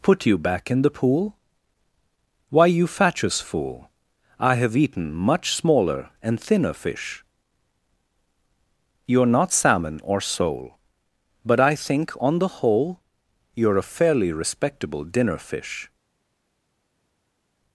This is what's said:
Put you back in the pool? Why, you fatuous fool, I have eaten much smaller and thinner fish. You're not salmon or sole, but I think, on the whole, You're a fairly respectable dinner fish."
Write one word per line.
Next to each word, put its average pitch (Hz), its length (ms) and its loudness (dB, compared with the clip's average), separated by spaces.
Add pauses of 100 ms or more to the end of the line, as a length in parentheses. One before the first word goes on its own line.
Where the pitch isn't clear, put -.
Put - 240 2
you 101 140 4
back 87 320 -4
in 127 100 0
the 143 80 2
pool? 151 460 -2 (1120)
Why, 156 160 4
you 175 220 2
fatuous - 520 -2
fool, 67 520 -8 (480)
I 127 160 2
have 117 200 -2
eaten 98 380 -2
much 101 400 -2
smaller 90 560 4 (140)
and 113 180 -2
thinner 160 320 0
fish. - 540 -10 (1800)
You're 123 260 2
not 160 200 0
salmon 82 520 0
or 98 180 -2
sole, 65 560 -4 (680)
but 120 160 2
I 139 160 4
think, 147 460 -4
on 147 180 0
the 185 200 -4
whole, 131 420 0 (540)
You're 107 240 2
a - 140 -6
fairly 135 380 2
respectable 78 720 -6
dinner 92 360 -2
fish." - 500 -12 (1900)